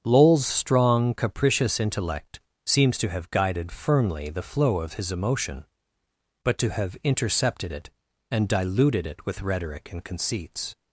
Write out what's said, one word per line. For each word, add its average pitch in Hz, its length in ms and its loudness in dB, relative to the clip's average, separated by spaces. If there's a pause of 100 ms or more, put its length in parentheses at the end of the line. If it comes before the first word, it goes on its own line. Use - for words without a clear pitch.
Lowell's 143 440 6
strong, 123 640 2
capricious - 680 0
intellect 92 600 -4 (260)
seems 135 320 2
to 110 120 -2
have 87 220 -6
guided 92 400 -2
firmly 92 580 0
the 85 120 -6
flow 123 380 0
of 80 140 -6
his 92 180 -6
emotion 90 540 -4 (760)
but 123 140 0
to 117 120 0
have 98 340 -4
intercepted 120 720 -2
it 73 180 -10 (420)
and 107 160 2
diluted 98 600 2
it - 180 -10
with 95 160 -6
rhetoric 90 500 -6
and 85 140 -8
conceits. - 720 -8 (180)